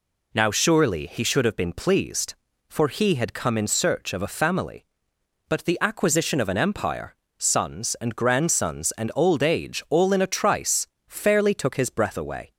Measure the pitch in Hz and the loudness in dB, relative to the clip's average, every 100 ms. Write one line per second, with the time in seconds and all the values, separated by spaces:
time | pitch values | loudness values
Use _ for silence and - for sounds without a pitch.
0 | _ _ _ 113 110 - - 160 143 82 | _ _ _ 0 2 2 4 4 4 0
1 | 71 - 113 147 117 - 87 - - 190 | -6 -4 -2 2 0 0 -6 -2 0 0
2 | 82 - - - _ _ _ - 147 - | 0 -6 -8 -12 _ _ _ 0 0 2
3 | 214 143 117 - 127 110 104 - 180 - | 0 2 -2 -2 -2 0 0 0 0 0
4 | - 92 101 - 156 180 78 55 _ _ | -4 -6 -6 -2 0 0 -4 -10 _ _
5 | _ _ _ _ _ 156 - - 202 - | _ _ _ _ _ -2 0 0 -2 0
6 | 185 143 - 156 98 95 175 202 85 62 | 2 2 2 0 0 2 0 0 -4 -4
7 | 55 _ _ _ - 123 85 76 117 - | -10 _ _ _ 0 0 -2 -6 -8 -4
8 | 120 - 120 127 165 - 92 69 82 - | -6 0 2 4 2 0 -2 -2 -6 -4
9 | 110 - 180 143 147 139 67 - - 156 | -4 0 2 2 2 0 -4 -10 0 2
10 | 190 196 190 - 208 120 - - - _ | 4 2 0 0 0 0 0 -2 -4 _
11 | _ - 208 208 208 202 135 - 127 - | _ -2 2 4 2 0 -2 0 -2 0
12 | 104 - 73 65 58 | -2 -2 -8 -8 -12